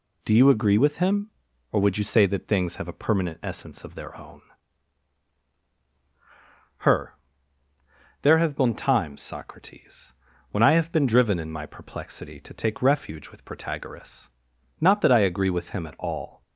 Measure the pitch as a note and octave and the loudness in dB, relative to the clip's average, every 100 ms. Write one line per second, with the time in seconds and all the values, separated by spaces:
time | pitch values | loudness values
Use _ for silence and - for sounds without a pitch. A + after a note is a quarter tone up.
0 | _ _ - A2 C#3 A2+ G#2+ G2+ D3 - | _ _ 2 6 6 6 4 4 2 2
1 | F#3 G3+ G#3 _ _ _ _ G#2+ G2+ G2+ | 0 0 -4 _ _ _ _ 0 0 0
2 | G#2 A2+ G2 F#2+ - G2 F2+ - F2+ - | 0 2 2 0 0 0 0 -4 -10 -6
3 | - G2+ F2+ D#2+ G2+ - E2 D#2 D#2 D#2+ | -2 0 0 -4 -8 -8 -10 -12 -12 -10
4 | D2+ - D2+ D#2 _ _ _ _ _ _ | -12 -12 -16 -18 _ _ _ _ _ _
5 | _ _ _ _ _ _ _ _ _ _ | _ _ _ _ _ _ _ _ _ _
6 | _ _ _ - _ _ _ _ D3 F#2 | _ _ _ -20 _ _ _ _ 2 2
7 | - _ _ _ _ _ _ _ _ _ | -2 _ _ _ _ _ _ _ _ _
8 | _ _ C#3 D#3+ E3 C#3 B2 A2+ - B2 | _ _ 2 4 2 0 0 0 0 0
9 | D#2 C#2 - D2+ - - - - - - | 0 -8 -8 -8 -12 -18 -18 -20 -20 -20
10 | - _ _ _ _ G#2 B2 E3 E3 D#3+ | -20 _ _ _ _ 4 6 4 2 0
11 | C3+ A#2 A2+ F2 D#2+ D#2 D2+ - - - | 4 4 2 0 -4 -8 -10 -14 -12 -12
12 | F2 - D2+ D2+ - - A2 A2 B2+ D3 | -10 -12 -12 -12 -14 -4 -4 0 0 0
13 | - D#2+ - - - D#2+ - D#2 - D#2 | -4 -12 -12 -18 -14 -10 -8 -8 -8 -14
14 | - - - _ _ _ _ _ E3+ - | -16 -20 -20 _ _ _ _ _ 0 2
15 | D3 A#2+ G2 F2+ F#2+ F2 - G2 D#2+ - | 4 4 2 2 0 0 -4 -8 -8 -8
16 | F2 D#2 C#2 - _ | -6 -6 -10 -16 _